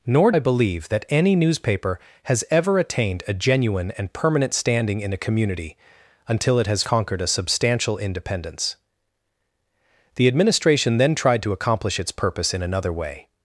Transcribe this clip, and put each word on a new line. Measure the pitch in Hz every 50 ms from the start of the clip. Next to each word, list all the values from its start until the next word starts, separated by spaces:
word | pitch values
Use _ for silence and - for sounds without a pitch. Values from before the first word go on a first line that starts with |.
| _
Nor | 123 120 143 185 240
I | 220 160
believe | 120 131 123 123 120 101 87 85 80 -
that | - - - -
any | 147 151 175 196 196
newspaper | 175 160 165 160 - - 123 101 95 - 95 90 - - - _ _ _
has | - 131 113 - -
ever | 156 165 170 196 196 190
attained | 175 - - - 117 98 92 87 -
a | - 101
genuine | 92 - 127 127 131 127 110 101 92 87 92 - -
and | 101 95
permanent | _ - - 160 156 147 135 123 -
standing | - - 127 120 117 117 104 101 107
in | 101 98
a | 98 92
community | - - 110 110 110 101 92 87 82 80 - _ _ _ _ _ _ _ _ _ _
until | - 113 107 - 127 127 123
it | 110
has | 104 107 98 -
conquered | - 120 113 104 - 98 87
a | 92
substantial | 85 - - 92 - - - - 120 120 113 - - 107 92
independence. | 104 98 90 87 - - 101 90 80 82 78 - - - - _ _ _ _ _ _ _ _ _ _ _ _ _ _ _ _ _ _ _ _ _ _ _ _ _ _ _ _
The | - 123 123
administration | 123 151 196 220 190 - - 165 151 135 - 123 117 117
then | 127 147 156
tried | - - 135 123 113
to | 101 107
accomplish | 98 - - 113 113 101 - 101 - -
its | 90 -
purpose | - - - 95 - - 85 - -
in | 90
another | 90 87 92 95 90 90
way. | 82 85 80 73 69 69 - _ _ _